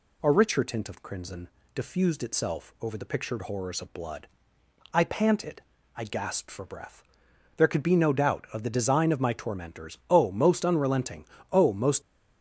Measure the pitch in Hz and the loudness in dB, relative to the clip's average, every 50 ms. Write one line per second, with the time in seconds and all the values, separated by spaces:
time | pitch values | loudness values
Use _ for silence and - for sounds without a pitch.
0 | _ _ _ _ - 147 143 185 220 - - 143 127 - - 113 98 - - - | _ _ _ _ 2 4 6 6 4 4 2 -2 -2 0 -4 -6 -6 -6 -12 -14
1 | - - 98 92 90 87 92 87 87 - _ _ _ _ _ - 123 - - 180 | -14 -12 -10 -10 -10 -10 -10 -12 -12 -14 _ _ _ _ _ -8 -8 -4 -2 2
2 | 185 180 156 - 127 110 - - 123 98 82 76 - - _ _ - 113 107 104 | 2 2 2 0 -6 -6 -4 -4 -4 -4 -4 -6 -8 -16 _ _ -8 -8 -6 -8
3 | 95 _ - - - - 127 107 - - 101 98 92 90 90 - 87 - _ 90 | -6 _ -6 -6 -4 -6 -6 -6 -6 -6 -6 -6 -6 -6 -6 -8 -10 -10 _ -10
4 | 82 80 76 73 - _ _ _ _ _ _ _ _ _ _ _ _ - - 170 | -8 -8 -8 -10 -12 _ _ _ _ _ _ _ _ _ _ _ _ -2 0 0
5 | 170 - - - 214 220 214 208 - 156 - - _ _ _ _ _ _ _ - | 0 0 0 0 2 2 2 2 -2 -12 -14 -14 _ _ _ _ _ _ _ -10
6 | 113 101 - 107 98 101 - - - - - - 95 87 - - - - - - | -10 -6 -6 -6 -6 -4 -6 -8 -10 -10 -14 -14 -12 -12 -12 -14 -14 -16 -18 -20
7 | _ _ _ _ _ _ _ _ _ _ _ - 156 151 - 156 135 170 180 175 | _ _ _ _ _ _ _ _ _ _ _ 2 4 4 4 0 2 4 4 4
8 | 160 151 139 139 143 143 98 - - - - 110 107 143 110 123 113 135 135 156 | 4 4 2 2 2 0 0 -2 -8 -10 -10 -6 -6 -2 -2 0 2 4 4 4
9 | 165 165 160 127 131 120 117 - - 120 101 92 87 82 - - 80 80 - _ | 4 2 2 2 0 -2 -2 -2 -6 -8 -6 -6 -10 -12 -14 -14 -16 -16 -16 _
10 | _ - 180 170 131 95 92 104 135 175 175 - - 175 175 156 139 131 135 131 | _ 4 4 4 6 4 0 2 4 4 4 2 0 0 2 2 2 0 0 -2
11 | 127 - 90 78 - _ - - - _ - 190 180 127 98 98 120 143 139 - | -2 -4 -10 -14 -16 _ -20 -20 -10 _ 4 4 4 4 2 0 0 0 0 -2
12 | _ _ _ _ _ _ _ _ | _ _ _ _ _ _ _ _